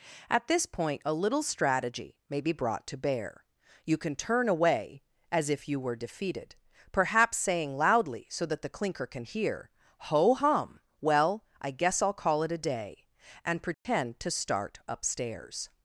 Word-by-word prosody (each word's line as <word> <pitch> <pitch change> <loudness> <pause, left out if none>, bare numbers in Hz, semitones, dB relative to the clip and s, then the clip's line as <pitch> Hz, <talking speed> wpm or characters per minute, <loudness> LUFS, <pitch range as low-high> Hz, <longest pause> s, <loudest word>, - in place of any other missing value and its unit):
At 235 0 +2
this 340 +1 +4
point 155 -6 -3
a 155 - +1
little 210 - +1
strategy 130 - -1
may 145 0 -3
be 165 +3 0
brought 140 -6 -3
to 140 - -8
bear. 130 -5 -3 0.4
You 160 0 +2
can 155 -2 -4
turn 235 - +1
away, 165 -5 +2 0.3
as 160 -3 +2
if 145 +1 -2
you 145 -1 -1
were 125 -2 -3
defeated, 145 - -7 0.4
perhaps 215 +5 +5
saying 165 -8 0
loudly, 225 +10 +4
so 170 - -3
that 155 -2 -4
the 145 - -9
clinker 195 -4 -3
can 125 -4 -10
hear: 215 - -4 0.4
"Ho 250 - +6
hum! 290 +3 +2 0.2
Well, 155 +8 +4
I 140 - -5
guess 180 +9 +2
I'll 200 0 +3
call 160 -5 +1
it 160 - -2
a 170 - -2
day," 120 -11 -5 0.4
and 170 -1 -1
pretend 170 - -2
to 175 - -4
start 170 - -2
upstairs. - - -4
160 Hz, 165 wpm, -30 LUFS, 140-200 Hz, 0.4 s, Ho